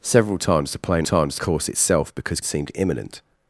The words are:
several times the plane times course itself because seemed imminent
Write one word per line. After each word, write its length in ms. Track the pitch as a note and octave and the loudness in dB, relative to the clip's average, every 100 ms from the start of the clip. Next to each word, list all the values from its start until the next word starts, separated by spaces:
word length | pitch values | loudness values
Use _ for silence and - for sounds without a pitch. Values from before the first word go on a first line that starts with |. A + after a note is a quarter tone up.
several 360 | - B2 G#2 F#2 | 6 4 4 -2
times 340 | - E2 C#2+ | 2 2 2
the 60 | - | -6
plane 260 | - E2+ | 0 0
times 340 | D#2 F2+ D2 - | 2 2 0 -2
course 320 | - D#2+ - | -2 -2 -2
itself 440 | - - E2 D2 | -2 2 2 0
because 260 | - - F2 | -8 -6 -6
seemed 300 | - D2+ D2 | -4 -6 -6
imminent 480 | - F#2+ B1+ G1+ - _ _ | -2 -2 -2 -8 -16 _ _